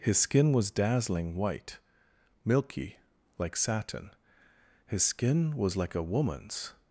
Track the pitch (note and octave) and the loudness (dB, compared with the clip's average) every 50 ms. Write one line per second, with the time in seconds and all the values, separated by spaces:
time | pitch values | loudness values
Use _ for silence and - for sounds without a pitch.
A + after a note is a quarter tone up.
0 | - A#2 G2 - - - - C3+ D3 D#3 C#3 A#2+ G#2 G2 - - G2+ G#2+ B2 B2+ | 2 2 2 2 2 4 4 4 6 6 4 4 2 2 0 0 2 2 2 0
1 | A2+ - F#2 E2+ E2+ E2+ E2 F2+ G2+ G2+ D2+ - _ - - - _ _ _ _ | 0 0 -2 -2 -2 -4 -4 -2 -2 -2 -4 -6 _ -16 -18 -18 _ _ _ _
2 | _ _ _ _ _ _ _ _ _ A2 A#2 C#3 C3+ - - - C2+ - - - | _ _ _ _ _ _ _ _ _ 2 2 2 2 -2 -8 -8 -8 -8 -12 -20
3 | _ _ _ _ _ _ _ - F2 E2+ - - - - A2 A2 G#2+ - - - | _ _ _ _ _ _ _ -4 -4 -4 -2 -4 -2 -2 -2 -2 -4 -6 -10 -10
4 | - F#2+ - _ _ _ _ _ _ _ _ _ _ _ _ _ _ - A2+ F#2 | -12 -14 -20 _ _ _ _ _ _ _ _ _ _ _ _ _ _ -6 -2 0
5 | - - - - A#2+ B2 C#3+ E3 E3 D#3 D3+ C#3+ G2+ F#2 F2 F#2+ F2+ E2+ - F2+ | 0 0 0 0 0 2 2 2 2 0 0 0 0 0 0 0 -2 -2 -2 -4
6 | D#2+ E2 F#2+ C3+ D#3 G#2+ C#2+ - - G2+ - - - - - _ _ _ | -2 0 0 0 0 0 -2 -6 -10 -12 -12 -10 -10 -12 -16 _ _ _